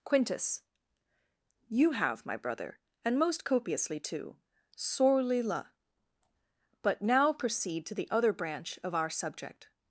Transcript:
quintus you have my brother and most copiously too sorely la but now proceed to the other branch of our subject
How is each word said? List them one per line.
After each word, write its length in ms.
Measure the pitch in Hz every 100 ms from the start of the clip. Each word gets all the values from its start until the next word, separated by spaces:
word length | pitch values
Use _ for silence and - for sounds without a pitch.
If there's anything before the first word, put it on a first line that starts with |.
quintus 580 | - 277 247 - - - _ _ _ _ _ _ _ _ _ _ _
you 240 | 226 320
have 340 | 233 147 113
my 120 | - 104
brother 400 | 123 120 78 - _ _
and 140 | 233 254
most 260 | 339 330
copiously 560 | - 254 240 143 - 151
too 380 | - 160 - - _ _ _
sorely 680 | - - - 262 269 254 247
la 260 | 226 165 - _ _ _ _ _ _ _ _ _ _ _
but 200 | 208 -
now 300 | 202 254 294
proceed 540 | 302 240 - 185 165
to 100 | 156
the 140 | 196 -
other 240 | 226 233
branch 460 | 175 165 147 165 -
of 120 | 185
our 140 | 170 160
subject 600 | - 160 - - - - _ _